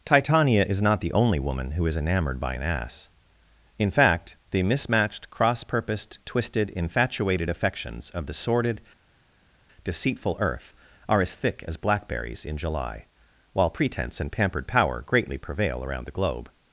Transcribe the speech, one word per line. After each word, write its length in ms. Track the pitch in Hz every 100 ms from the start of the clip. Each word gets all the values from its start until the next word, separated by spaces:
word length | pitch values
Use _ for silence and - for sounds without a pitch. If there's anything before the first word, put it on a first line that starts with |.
Titania 600 | - 143 139 160 147 107
is 160 | 95 98
not 180 | 104 107
the 140 | 85
only 240 | 98 120 80
woman 340 | 69 65 65
who 140 | 78
is 100 | 82
enamored 440 | 78 78 92 76 65
by 160 | 65
an 80 | 64
Ass; 480 | 76 73 58 - - _ _ _ _ _ _ -
in 120 | 104
fact 480 | 117 127 82 - - _
the 120 | 95
mismatched, 680 | 92 143 - 113 104 - -
cross 320 | - 113 120
purposed, 580 | - 120 113 107 - -
twisted, 460 | - 120 - 113 101
infatuated 800 | 92 85 123 127 - 98 92 85
affections 600 | 85 95 - 117 113 -
of 160 | 87 71
the 80 |
sordid, 460 | - - 117 120 110 - _ _ _ _ _ _ _ _ -
deceitful 520 | - 87 131 120 98 82
earth 340 | 98 62 - - - - -
are 140 | 107
as 140 | 90 -
thick 280 | 123 - -
as 100 | 80
blackberries 680 | 104 104 - 60 58 58
in 140 | - 76
July, 480 | 80 76 62 53 - _ _ _ _
while 180 | 101 85
pretense 500 | - 139 - 62 -
and 120 | 69
pampered 340 | - 98 - 64
power 360 | 123 82 58
greatly 360 | - 123 62 67
prevail 460 | - 76 98 62
around 220 | 65 65 58
the 120 | -
globe. 320 | 92 60 58 _ _